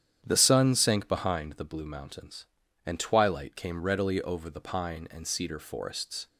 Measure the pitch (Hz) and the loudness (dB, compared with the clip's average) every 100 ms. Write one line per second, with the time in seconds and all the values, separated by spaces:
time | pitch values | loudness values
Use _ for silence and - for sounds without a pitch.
0 | _ _ - 98 - 131 131 127 - 104 | _ _ 0 4 6 8 6 4 4 2
1 | - 90 98 85 76 71 76 80 76 71 | 0 -2 0 -2 -4 -10 -8 -8 -8 -10
2 | 69 - 78 - - _ _ _ - 87 | -12 -14 -16 -18 -20 _ _ _ -8 -6
3 | - 110 104 76 85 - 92 85 90 98 | 4 6 6 2 -8 -8 -6 -2 0 2
4 | 98 95 - 90 80 73 - 92 87 82 | 2 0 -2 -6 -6 -10 -6 -4 -4 -6
5 | 82 - 82 - 85 76 - 58 50 - | -10 -10 -6 -4 -4 -6 -8 -8 -6 -8
6 | - - - | -8 -10 -10